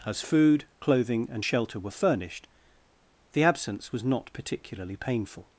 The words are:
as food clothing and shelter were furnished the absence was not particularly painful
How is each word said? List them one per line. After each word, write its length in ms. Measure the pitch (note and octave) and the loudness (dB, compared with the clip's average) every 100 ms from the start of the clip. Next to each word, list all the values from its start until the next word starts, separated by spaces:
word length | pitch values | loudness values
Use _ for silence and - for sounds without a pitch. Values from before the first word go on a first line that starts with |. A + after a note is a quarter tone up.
as 160 | - G#2 | -6 -6
food 440 | - D#3 D3+ D3+ - _ | 2 6 6 4 0 _
clothing 480 | - C3 A#2 A#2 A#2+ | 2 2 4 -2 -2
and 140 | A2+ | -4
shelter 360 | - B2 A2+ G#2+ | -2 0 -2 -6
were 120 | G2 | -10
furnished 560 | - F#3+ A2+ F2+ - - _ _ _ _ _ _ _ _ | 0 2 2 -4 -12 -18 _ _ _ _ _ _ _ _
the 100 | D3 | 2
absence 480 | D#3+ E3 - G2+ - | 4 2 -4 -8 -6
was 120 | B2 | -4
not 280 | B2 B2+ - | 0 -2 -4
particularly 600 | - - - - G#2 F2+ G2 | -12 -8 -8 -8 -12 -10 -8
painful 520 | - A#2+ G2 - - | -4 -2 -4 -12 -20